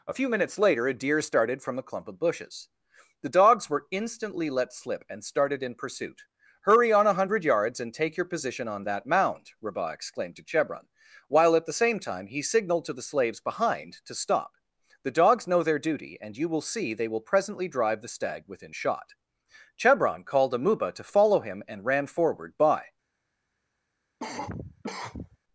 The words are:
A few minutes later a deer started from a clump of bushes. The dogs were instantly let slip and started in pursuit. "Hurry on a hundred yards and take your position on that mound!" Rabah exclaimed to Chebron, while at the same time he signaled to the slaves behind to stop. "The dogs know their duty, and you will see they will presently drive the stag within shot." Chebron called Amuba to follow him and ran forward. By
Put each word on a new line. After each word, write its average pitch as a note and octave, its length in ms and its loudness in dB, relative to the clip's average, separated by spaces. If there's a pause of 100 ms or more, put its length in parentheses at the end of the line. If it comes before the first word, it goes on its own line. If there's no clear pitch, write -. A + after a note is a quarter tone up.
A - 60 -8
few C4+ 160 -2
minutes G3+ 280 -2
later D#3+ 300 4
a C3+ 60 0
deer C#3 280 0
started C3 400 0
from B2+ 160 -6
a C3 60 -8
clump F#2 240 -10
of G2 120 -16
bushes. - 500 -4 (520)
The D3 80 -6
dogs G3 400 6
were C#3+ 220 -4
instantly G3 580 -6
let B2+ 240 -2
slip - 340 -8
and G#2 160 -12
started C#3 380 0
in B2 140 -6
pursuit. - 500 -12 (360)
"Hurry A3+ 300 6
on G#3 140 6
a G#3 80 4
hundred F#3+ 300 0
yards A#2+ 360 2
and A#2 140 -6
take D#3+ 240 -2
your F3+ 80 -2
position C3 420 -6
on G#2 180 -6
that G2+ 200 -4
mound!" D#3+ 460 0 (100)
Rabah F#2 320 -4
exclaimed F2+ 440 -10
to E2 60 -20
Chebron, C#3+ 440 -2 (400)
while E3 280 6
at E3 120 2
the - 140 -4
same A#3 180 2
time G2 280 -8
he C3 140 -8
signaled E3+ 440 0
to D3+ 80 -6
the B2+ 100 -10
slaves A#2+ 360 -2
behind A2+ 680 -4
to - 100 -14
stop. - 380 -2 (500)
"The C3+ 80 -4
dogs F#3 340 4
know F3 160 2
their D#3 180 0
duty, B2+ 400 -6
and G#2+ 160 -12
you D#3 140 -4
will D#3+ 120 -2
see D3 340 -6
they A2+ 120 -2
will A2 140 -4
presently F#3+ 460 -2
drive A2 340 0
the A#2 60 -16
stag E2 400 -8
within F2 260 -16
shot." D#2+ 400 -6 (640)
Chebron B2+ 480 2
called C3+ 300 2
Amuba A#2 400 0
to A2 100 -16
follow G3+ 360 4
him G#2 260 -8
and G2+ 200 -10
ran C#3 200 0
forward. A2 500 -2
By D3+ 360 2 (2500)